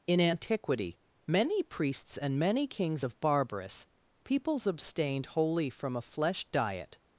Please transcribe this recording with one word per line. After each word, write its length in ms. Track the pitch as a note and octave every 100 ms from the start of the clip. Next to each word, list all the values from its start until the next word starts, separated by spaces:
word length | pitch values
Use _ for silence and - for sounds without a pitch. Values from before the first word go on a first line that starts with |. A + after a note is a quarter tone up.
| -
In 120 | F3
antiquity 800 | E3+ E3+ - A3 - A#2+ F2+ - _ _ -
many 360 | F3 C4+ G#4
priests 540 | - - D3 C3+ - -
and 220 | C#3+ C3+
many 280 | E3+ A#3+ C#4+
kings 400 | - E3+ D#3
of 160 | B2+ -
barbarous 680 | D#3 C#3+ B2+ G2+ F#2+ - - _ _ _
peoples 420 | - C#4 D#4+ D4 G3+
abstained 600 | E3 - - D3 C3+ C3
wholly 420 | - D#3+ E3+ C#3+
from 260 | - C3+
a 60 | B2
flesh 440 | - - D#3 F#3+ -
diet. 480 | D3 A2 F#2+ - - _